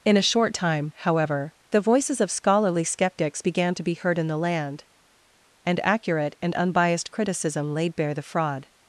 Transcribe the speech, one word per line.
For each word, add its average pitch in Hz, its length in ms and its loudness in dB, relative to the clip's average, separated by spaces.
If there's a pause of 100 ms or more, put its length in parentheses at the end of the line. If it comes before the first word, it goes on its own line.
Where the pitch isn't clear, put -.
In 208 140 6
a 196 100 2
short 226 280 2
time, 151 420 -2
however, 156 580 0 (180)
the 208 100 4
voices 240 400 2
of 190 100 0
scholarly 190 540 2
skeptics - 560 -2
began 180 340 0
to 180 80 -6
be 170 140 -2
heard 175 240 0
in 160 80 0
the 156 100 -2
land, 156 460 -4 (800)
and 180 160 0
accurate 165 600 -2
and 170 140 -2
unbiased 175 560 0
criticism 151 640 -4
laid 165 220 -2
bare 147 180 -2
the 147 80 -6
fraud. 147 460 -4 (200)